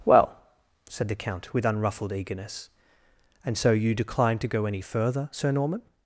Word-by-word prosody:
"Well," - - +8 0.5
said - - -3
the 105 - -2
count, 100 -3 -7
with 125 -2 +1
unruffled 105 -1 0
eagerness, 95 +2 -7 0.8
"and 115 - -2
so 120 - +5
you 110 +1 +3
decline 115 0 +2
to 125 - -2
go 110 -2 0
any 100 -2 -3
further 125 +8 -1
Sir 140 +1 0
Norman?" 145 +10 0
110 Hz, 170 wpm, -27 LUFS, 105-125 Hz, 0.8 s, Well